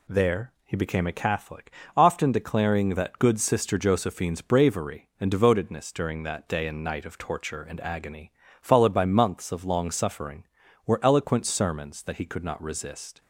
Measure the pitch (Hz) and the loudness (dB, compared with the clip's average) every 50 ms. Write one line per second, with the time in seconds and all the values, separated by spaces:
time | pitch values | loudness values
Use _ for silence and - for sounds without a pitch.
0 | _ - 92 98 95 90 87 95 123 - _ _ _ _ - 98 101 - - 95 | _ -2 0 2 2 2 0 -2 -6 -10 _ _ _ _ -4 -4 -2 0 0 0
1 | 87 87 85 - - 107 104 - - - 78 - _ - - - - - _ 143 | 0 -2 -4 -2 -2 -2 -2 -2 -6 -14 -18 -20 _ -20 -20 -20 -20 -2 _ 6
2 | 156 175 - - 160 139 117 107 - - - 110 107 104 104 104 98 98 90 87 | 6 6 6 4 0 0 0 0 -2 0 0 2 2 4 4 2 2 2 0 0
3 | 90 - - _ 127 120 113 107 - - 120 107 - - 107 92 90 101 92 87 | -2 -4 0 _ 4 4 4 2 0 -2 -2 -2 -2 -2 -2 0 2 2 2 2
4 | - 92 - - 92 87 82 80 - _ 123 131 147 139 95 90 76 71 71 - | 0 -8 -4 -4 -4 -4 -4 -6 0 _ 4 6 6 4 4 0 -8 -8 -12 -14
5 | _ _ _ _ 101 101 95 95 117 120 117 104 85 - 82 78 - - - - | _ _ _ _ -2 -2 2 4 6 6 4 4 0 -4 -10 -14 -14 -12 -8 -6
6 | 85 82 80 80 80 78 78 73 _ _ 92 82 80 80 76 76 78 82 80 73 | -6 -6 -6 -6 -8 -8 -8 -10 _ _ -4 -4 -4 -4 -6 -6 -6 -6 -6 -8
7 | 71 82 - _ - - 82 78 - - 78 76 78 80 82 82 - 87 82 80 | -10 -14 -16 _ -10 -8 -8 -8 -8 -12 -12 -12 -14 -14 -14 -10 -8 -8 -8 -8
8 | 78 78 78 78 78 - _ _ _ - - _ _ - 131 123 117 107 92 98 | -10 -12 -14 -14 -18 -20 _ _ _ -20 -20 _ _ 4 6 6 6 6 4 2
9 | 92 92 95 113 117 101 90 - - - - 85 92 92 90 87 87 85 - - | 2 4 4 4 4 2 0 -8 -8 -10 -10 -8 -4 -2 -2 -2 -2 -4 -4 -4
10 | 113 101 - - 76 71 73 82 - _ _ _ _ _ _ _ _ - 110 - | -4 -4 -4 -8 -12 -12 -12 -14 -20 _ _ _ _ _ _ _ _ 0 0 2
11 | - 131 139 147 139 - 127 117 113 - - - 107 87 80 73 71 71 73 - | 4 4 4 4 2 0 -2 -2 -2 -4 -2 -2 -2 -2 -2 -6 -10 -12 -14 -12
12 | - - 80 - 87 82 - 90 85 85 76 - 76 78 76 - - 73 73 - | -12 -12 -8 -8 -8 -8 -8 -8 -6 -8 -8 -8 -8 -8 -8 -8 -10 -12 -14 -14
13 | - - - _ _ | -16 -18 -18 _ _